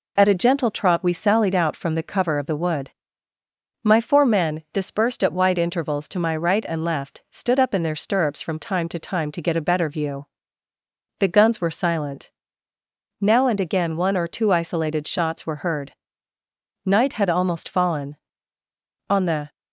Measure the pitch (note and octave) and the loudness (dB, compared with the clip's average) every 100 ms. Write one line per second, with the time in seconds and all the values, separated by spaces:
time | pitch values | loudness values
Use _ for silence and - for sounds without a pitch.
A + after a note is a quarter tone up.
0 | _ - G3+ F#3 A#3+ C#4 A#3+ - F#3+ E3+ | _ 4 4 4 4 4 0 0 0 2
1 | F3+ F3 G#3 A3+ G#3 F#3 D#3+ - E3+ D#3+ | 0 0 2 2 2 2 0 -2 -4 -2
2 | - G3 F3+ D3 C#3+ D3+ F3 D#3 C3+ _ | -2 -2 0 -2 -2 -2 -2 -2 -6 _
3 | _ _ _ _ _ _ _ _ G#3+ A3 | _ _ _ _ _ _ _ _ 2 2
4 | - C#4+ C#4 G#3 D#3+ D#3 _ G3 F#3 - | 4 4 4 2 0 -4 _ -6 -4 -2
5 | A#3 - F#3+ F3+ F#3 F3 E3+ E3+ D#3 D3+ | -2 0 -2 2 2 2 0 -2 -2 -4
6 | D3+ F#3 E3+ D#3+ E3+ G#3 - D#3+ E3 D3+ | -4 -4 -2 -2 0 0 -2 -4 -2 -4
7 | C#3 - _ - - B3+ B3+ F#3 E3 D#3 | -6 -14 _ -6 0 2 2 0 -2 -4
8 | - G3 D#3 D3 - D#3 - F#3 E3 E3 | -2 0 0 -2 -6 -6 -4 -4 -2 -6
9 | - F3+ D3+ E3 D#3+ E3 D3+ F3+ D#3+ D3+ | -4 -4 -4 -4 -2 -2 0 0 0 -2
10 | D3 C#3 C#3+ _ _ _ _ _ _ _ | -4 -6 -12 _ _ _ _ _ _ _
11 | _ _ F#3+ G#3 A3+ A3+ E3+ - F3 E3 | _ _ 2 4 4 2 -4 -2 -2 -2
12 | D3 C#3+ - _ _ _ _ _ _ _ | -4 -8 -14 _ _ _ _ _ _ _
13 | _ _ G3+ A#3 C4 G3+ F3+ F#3 E3+ D#3+ | _ _ 2 4 2 0 0 0 0 0
14 | F#3 G3 E3+ - G#3+ F3 E3 E3+ D#3 D#3 | 0 0 -2 -2 2 2 0 -2 0 -2
15 | D3 - E3 D#3+ - D3 F3+ D3+ C#3 _ | -4 -2 -2 -4 -6 -4 -4 -4 -6 _
16 | _ _ _ _ _ _ _ _ - G3 | _ _ _ _ _ _ _ _ 0 2
17 | C#4 - F#3+ E3+ F#3 E3+ - F#3 F3+ D3+ | 2 0 0 2 0 -2 -2 0 0 -2
18 | C#3 D3 _ _ _ _ _ _ _ _ | -6 -12 _ _ _ _ _ _ _ _
19 | _ G3+ F3+ D3+ D3 _ _ | _ 0 2 -2 -4 _ _